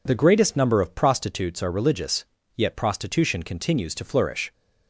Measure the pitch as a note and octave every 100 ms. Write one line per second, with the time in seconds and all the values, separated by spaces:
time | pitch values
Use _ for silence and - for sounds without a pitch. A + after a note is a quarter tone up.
0 | - A#2 D#3 G#3 G3+ - C3 A2 F2 -
1 | C#3 B2+ G2+ - F2+ E2+ F#2 F2+ C3 A2
2 | D2+ - - _ _ - G2+ - G#2+ -
3 | G2 - E3 F#2+ - F2 - D#3 D#2+ -
4 | - C3+ E2 - - _ _ _